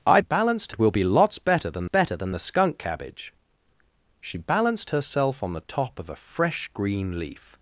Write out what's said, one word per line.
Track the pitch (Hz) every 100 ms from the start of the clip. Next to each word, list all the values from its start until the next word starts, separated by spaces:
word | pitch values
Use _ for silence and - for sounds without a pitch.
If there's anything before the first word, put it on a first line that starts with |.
I | - -
balanced | - 170 226 233 -
it | -
will | 110
be | 101
lots | 92 117 208 -
better | - 175 -
than | 90
better | 87 190 175
than | 85 95
the | 87
skunk | - 170 190 -
cabbage." | - 80 67 - - _ _ _ _ _ _ _ _ _
She | - 90
balanced | - 185 233 226 -
herself | 147 - 143 135 135
on | 92
the | 82
top | - - 131 -
of | 80
a | 76
fresh | - - 170 - -
green | - 101 101 95 87
leaf. | 78 - - _